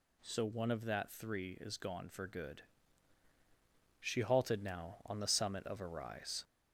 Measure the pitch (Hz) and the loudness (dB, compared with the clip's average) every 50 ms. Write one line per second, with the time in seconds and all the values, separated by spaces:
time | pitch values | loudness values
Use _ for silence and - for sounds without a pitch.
0 | _ _ _ _ - - - - 113 107 110 117 113 120 117 110 113 113 107 101 | _ _ _ _ -10 -2 0 2 2 2 2 0 2 2 2 2 2 2 2 2
1 | - - - - 113 110 107 98 92 92 92 - - 104 104 - - 101 90 92 | 0 -2 -8 -8 -4 -2 -2 0 -2 -4 -6 -8 -6 -6 -6 -4 -4 -4 -4 -4
2 | 95 90 - - 95 90 - 90 80 69 73 - - - _ _ _ _ _ _ | -6 -8 -6 -6 -6 -4 -4 -4 -4 -4 -6 -10 -14 -20 _ _ _ _ _ _
3 | _ _ - _ _ - _ _ _ _ - _ _ _ _ - _ _ _ _ | _ _ -20 _ _ -20 _ _ _ _ -20 _ _ _ _ -20 _ _ _ _
4 | - - - 131 107 101 127 131 123 - 117 101 101 98 90 87 82 85 101 - | -4 0 2 2 6 8 6 6 8 6 0 0 2 -2 -2 -2 -4 -8 -10 -12
5 | - - 101 104 104 - - - 110 98 98 92 - - 104 - 95 87 82 78 | -6 -4 -2 0 2 4 4 4 4 2 0 -2 -2 -4 -4 -4 -4 -4 -4 -4
6 | 67 58 53 65 - - - - - _ _ _ _ _ | -4 -6 -8 -8 -6 -6 -6 -6 -6 _ _ _ _ _